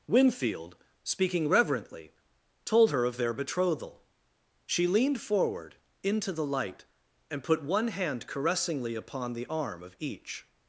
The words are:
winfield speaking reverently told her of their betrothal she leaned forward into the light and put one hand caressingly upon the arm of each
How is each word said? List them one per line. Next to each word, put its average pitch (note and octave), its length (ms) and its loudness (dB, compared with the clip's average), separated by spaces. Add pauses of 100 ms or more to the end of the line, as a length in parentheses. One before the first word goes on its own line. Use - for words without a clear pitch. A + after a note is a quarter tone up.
winfield A#2 680 2 (280)
speaking F3 460 0
reverently C3+ 600 0 (540)
told A3 260 6
her C3 160 2
of B2 120 -2
their A#2 160 0
betrothal C#3 680 -2 (640)
she F3 220 0
leaned A#3+ 340 2
forward A2+ 540 -2 (280)
into G3+ 280 0
the D#3 140 -2
light C3 400 -4 (460)
and C#3+ 120 -6
put D#3 200 2
one G3+ 260 0
hand D#3+ 380 -4
caressingly C#3+ 680 -2
upon A#2+ 380 -6
the A#2 160 -6
arm A#2 340 -4
of F2+ 160 -16
each - 480 -10 (220)